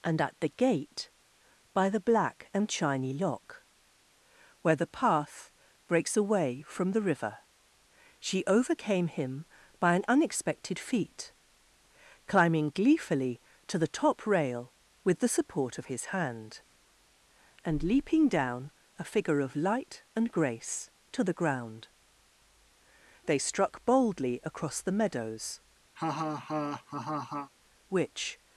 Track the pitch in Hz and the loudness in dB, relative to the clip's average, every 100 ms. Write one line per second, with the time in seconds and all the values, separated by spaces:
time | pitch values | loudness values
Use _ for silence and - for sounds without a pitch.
0 | 170 160 147 _ - - 262 165 147 - | 0 0 0 _ -6 0 2 2 -4 -12
1 | - _ _ _ _ _ _ 196 196 208 | -14 _ _ _ _ _ _ 0 2 2
2 | 240 226 147 - - 196 214 - 156 135 | 2 2 2 -4 -6 -2 -2 0 0 0
3 | 131 139 190 117 - - _ _ _ _ | -2 -2 -2 -4 -10 -20 _ _ _ _
4 | _ _ _ _ - _ 175 156 170 - | _ _ _ _ -20 _ 2 2 0 0
5 | 247 160 147 - - _ _ _ _ 165 | 2 2 0 -12 -20 _ _ _ _ 0
6 | 160 220 202 208 143 127 - - 185 220 | 2 0 2 2 0 -4 -10 -2 0 0
7 | 202 143 110 - _ _ _ _ _ _ | 0 -2 -4 -8 _ _ _ _ _ _
8 | - _ - 190 - 208 254 339 - 190 | -20 _ -4 -2 4 2 4 -2 0 0
9 | 175 - 131 135 - - - _ 175 175 | 0 -2 -6 -6 -12 -20 -20 _ 2 4
10 | 208 262 320 - - - - 180 - 233 | 4 4 4 0 -4 -6 -6 -8 -2 -2
11 | - - - _ _ _ _ _ _ _ | -2 -8 -18 _ _ _ _ _ _ _
12 | - - - 196 170 160 151 160 233 320 | -20 -20 2 4 6 4 0 2 4 4
13 | - 147 131 120 _ - - - 160 - | 2 -2 -2 -6 _ -20 -6 -2 -2 2
14 | 302 - 220 190 139 120 123 _ _ _ | 0 2 0 2 2 -4 -8 _ _ _
15 | 190 170 240 - - 165 127 - - 127 | 0 2 2 0 -2 -2 -2 -4 -8 -8
16 | - 190 147 113 110 - _ _ _ _ | -6 -4 -4 -6 -12 -18 _ _ _ _
17 | _ _ _ _ _ - - 151 165 269 | _ _ _ _ _ -10 -4 -2 2 0
18 | - 320 294 170 127 123 143 _ _ - | 2 4 4 4 0 -4 -10 _ _ -12
19 | - 220 180 143 135 147 180 240 - - | -2 -2 2 0 0 0 0 -2 -4 -18
20 | _ - 233 - 143 117 - - - _ | _ -2 0 2 0 -2 -8 -10 -12 _
21 | _ - 185 170 165 131 117 110 - _ | _ -2 -2 0 0 0 -6 -12 -18 _
22 | _ _ _ _ _ _ _ _ _ _ | _ _ _ _ _ _ _ _ _ _
23 | - - - 143 - - 196 - - 262 | -20 -10 0 0 0 0 -2 0 2 4
24 | 240 190 127 120 156 - 151 - - 196 | 4 0 -2 -2 -6 -6 -6 -4 -2 0
25 | 214 127 113 110 - - _ _ _ - | 0 -2 -6 -8 -10 -12 _ _ _ -6
26 | 160 147 156 147 - 151 147 143 - 143 | -4 -4 -4 -6 -6 -4 -4 -8 -10 -10
27 | 131 151 135 147 139 _ _ _ _ 190 | -6 -6 -6 -10 -10 _ _ _ _ -2
28 | 147 - - - _ | -2 -4 -10 -10 _